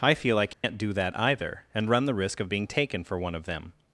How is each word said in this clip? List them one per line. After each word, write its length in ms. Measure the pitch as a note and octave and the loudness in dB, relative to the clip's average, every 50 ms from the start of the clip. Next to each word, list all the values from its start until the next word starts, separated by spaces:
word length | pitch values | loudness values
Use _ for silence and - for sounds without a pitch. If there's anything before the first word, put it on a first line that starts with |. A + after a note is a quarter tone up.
I 140 | B2 C#3 D#3 | 6 4 4
feel 240 | - - B2+ A2+ G#2 | 4 4 2 4 4
I 80 | G#2 | 2
can't 320 | G2 - _ - A#2 - G2+ | 2 -2 _ -4 -4 -2 -2
do 140 | A2 G#2 G2 | -2 -2 0
that 240 | G2 F#2 F#2 - - | 0 0 0 0 0
either, 460 | A2 C3 C#3 A#2+ - D#2+ - - - _ _ | 0 0 0 0 -4 -8 -8 -10 -16 _ _
and 120 | A2 A2 | -2 2
run 200 | G#2+ A#2+ B2 C3+ | 4 2 4 4
the 80 | C#3+ B2 | 2 0
risk 240 | G2+ F#2+ F#2 - - | 0 0 0 0 -4
of 100 | G#2 | -4
being 180 | F2+ G2+ G2+ G#2 | -2 -2 -2 -2
taken 360 | - - D3+ C#3+ C3+ - F2+ E2+ | 0 0 0 0 0 -2 -6 -4
for 160 | - G2 F2+ | -4 -4 -4
one 160 | F2+ F2+ E2 | -2 -4 -4
of 80 | E2 D#2 | -6 -6
them...' 300 | - E2+ D#2 D#2 F2 _ _ _ _ | -6 -8 -8 -8 -14 _ _ _ _